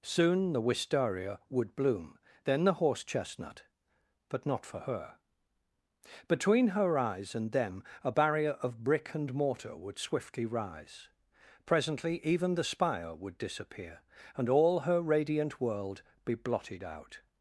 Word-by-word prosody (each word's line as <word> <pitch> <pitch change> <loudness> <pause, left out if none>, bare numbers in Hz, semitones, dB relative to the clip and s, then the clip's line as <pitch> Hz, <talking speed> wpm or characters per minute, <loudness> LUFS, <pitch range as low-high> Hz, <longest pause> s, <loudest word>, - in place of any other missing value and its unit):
Soon 175 +1 +3
the 120 - +1
wistaria 100 -5 0
would 125 -5 -2
bloom, 125 - 0 0.3
then 135 +5 +3
the 185 -2 +4
horse 160 - +3
chestnut; - - -6 0.7
but - - -5
not - - -1
for - - -10
her. - - -7 1.1
Between 215 +8 +5
her 195 -5 +3
eyes 100 -7 -2
and 110 -1 -3
them 105 -6 -1 0.2
a 130 - 0
barrier 150 +1 +4
of 120 -2 -4
brick 155 +3 +1
and 145 -4 -4
mortar 140 -2 -2
would - - -12
swiftly 115 - -3
rise; 105 -10 -7 0.6
presently 165 +2 +1
even 180 +2 +2
the 165 - +1
spire 85 - -1
would 90 +1 -12
disappear, - - -9 0.3
and 125 -2 -1
all 165 +6 +6
her 175 0 +3
radiant 150 -2 +1
world 100 -5 -3 0.2
be - - 0
blotted - - -4
out. - - -13
140 Hz, 140 wpm, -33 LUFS, 110-165 Hz, 1.1 s, all